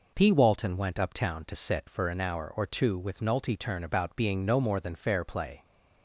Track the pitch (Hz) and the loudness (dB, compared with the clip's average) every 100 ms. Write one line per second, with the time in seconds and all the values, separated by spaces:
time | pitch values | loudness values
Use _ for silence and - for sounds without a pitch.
0 | _ - 208 156 117 101 104 90 98 87 | _ 4 6 8 6 4 0 -2 -2 -2
1 | 95 - 98 80 78 - - 78 - - | -2 0 -4 -4 -6 -4 -2 -2 -2 -4
2 | 90 90 92 85 78 - 101 - 127 92 | -2 -2 -2 -4 -6 -4 -4 0 0 0
3 | 95 - 107 127 - 107 - 90 85 98 | -4 -4 -2 0 -2 -4 -4 -4 -2 -2
4 | 90 - 107 95 95 127 117 98 90 85 | -2 -2 0 0 2 2 2 -2 -4 -4
5 | - 95 85 95 73 58 _ _ _ _ | -2 -2 -2 -6 -6 -10 _ _ _ _